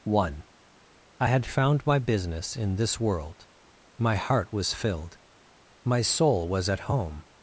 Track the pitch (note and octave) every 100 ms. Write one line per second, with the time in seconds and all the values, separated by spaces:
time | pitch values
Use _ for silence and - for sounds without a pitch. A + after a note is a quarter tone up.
0 | - G#2 E2 C#2+ - _ _ - - -
1 | _ - A#2 C3 A#2 - C3+ D3 D3 C#3+
2 | B2 G#2+ F2+ E2 - A#2+ G#2 F#2+ A2+ -
3 | A2+ F2+ D#2 - - - - _ - -
4 | A2+ G#2 - C3 F#2 G#2 F#2 - A2+ E2
5 | D#2+ - - - - - _ - B2 B2
6 | A2+ - D#3+ G2+ E2+ F#2+ F#2 F#2+ - C3+
7 | E2+ D2+ - _